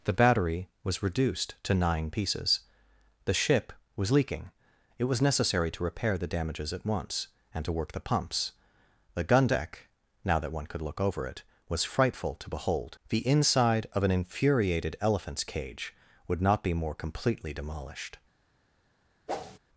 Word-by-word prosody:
The - - +1
battery 95 -8 +4 0.2
was 95 -1 -2
reduced 115 +7 0
to 100 - +2
nine 85 -3 +1
pieces. 100 +3 +2 0.6
The - - +2
ship - - +3 0.2
was 100 +4 -1
leaking. 140 -1 +2 0.5
It - - -2
was 130 0 +1
necessary 125 -12 +4
to - - -7
repair 95 +4 0
the 85 0 -5
damages 80 -1 -3
at 95 - -8
once, 105 -3 -2 0.3
and 80 - -4
to 85 - -1
work 80 -2 -3
the - - -6
pumps. - - -1 0.6
The 85 - -2
gun 125 +11 +6
deck, - - -2 0.4
now 80 - +3
that 80 0 -6
one 80 -2 -6
could 85 +1 -8
look 75 +2 -7
over 95 -9 -1
it, 65 - -11 0.3
was - - +1
frightful - - +1
to - - -13
behold. - - -3
The 110 +1 0
inside 125 -6 +5
of 100 - 0
an 95 - +5
infuriated 90 - +2
elephant's 105 -6 0
cage - - -7 0.3
would 90 -1 -1
not 100 +2 +4
be 90 -3 +1
more 80 -3 -3
completely 80 0 -3
demolished. 75 0 -9
90 Hz, 160 wpm, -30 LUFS, 80-115 Hz, 0.6 s, gun